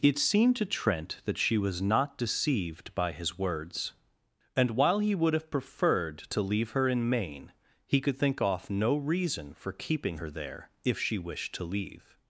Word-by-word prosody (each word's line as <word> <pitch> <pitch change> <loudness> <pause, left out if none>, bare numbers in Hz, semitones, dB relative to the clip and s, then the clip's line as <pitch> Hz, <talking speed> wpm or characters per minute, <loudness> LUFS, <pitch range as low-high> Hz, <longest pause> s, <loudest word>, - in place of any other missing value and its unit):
It 145 -1 +6
seemed 220 +11 +6
to 215 - 0
Trent 100 - -1
that - - -2
she 115 - +3
was 95 -3 -1
not 110 +8 +2
deceived 110 - -1
by 90 -2 0
his 85 +2 -4
words; 85 -3 -3 0.6
and 125 -2 +4
while 140 - +4
he 210 0 +2
would 165 -4 +2
have 160 0 -1
preferred 135 - 0
to 105 - +1
leave 105 +3 0
her 130 +1 +3
in 120 -2 +1
Maine 90 - -2 0.3
he 140 - +3
could 135 -1 0
think 135 0 +1
off 95 -1 0
no 110 +7 +2
reason 150 - -1
for 95 - -7
keeping 115 - -3
her 80 -1 -7
there 75 0 -9
if - - +1
she 110 - 0
wished 85 -1 -6
to 90 - -4
leave. 95 +3 -7
110 Hz, 185 wpm, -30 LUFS, 90-145 Hz, 0.6 s, It